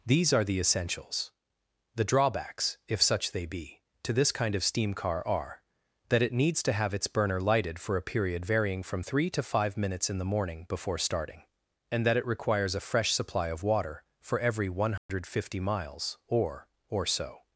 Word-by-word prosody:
These 145 +5 +5
are 110 - +6
the 100 -2 -1
essentials. 90 -1 +1 0.6
The 115 - +2
drawbacks, 135 +6 +1
if - - -2
such - - +5
they 90 - -4
be, 85 -3 -10 0.2
to 120 - -2
this 135 +4 +5
kind 110 -5 -1
of 95 - -1
steam 105 -2 +1
car - - -2
are - - -3 0.5
that 120 0 +5
it 120 - 0
needs 155 +7 +3
to 130 - +1
have 105 -2 0
its 100 - 0
burner 105 -4 +1
lighted 95 -4 +2
for 100 +2 -2
a 90 - 0
period 90 -5 -2
varying 100 -2 +1
from 95 0 -5
three 140 - 0
to 145 -5 -2
five 105 -2 0
minutes 95 -3 0
in 100 -2 -4
the 90 - -4
morning 95 -5 -2
before - - -3
starting, - - -2 0.5
and 115 -1 0
that 115 +1 +5
it 125 - +1
requires 105 -4 0
a - - -4
fresh - - +2
supply 85 - 0
of 80 +4 -6
water 95 -9 0 0.2
for - - -2
every 110 -5 0
one 105 +5 -1
hundred 95 -2 -6
fifty 100 +2 -4
miles 95 -6 -3
or - - -1 0.2
or - - -2
so. - - -1
105 Hz, 195 wpm, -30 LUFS, 95-115 Hz, 0.6 s, are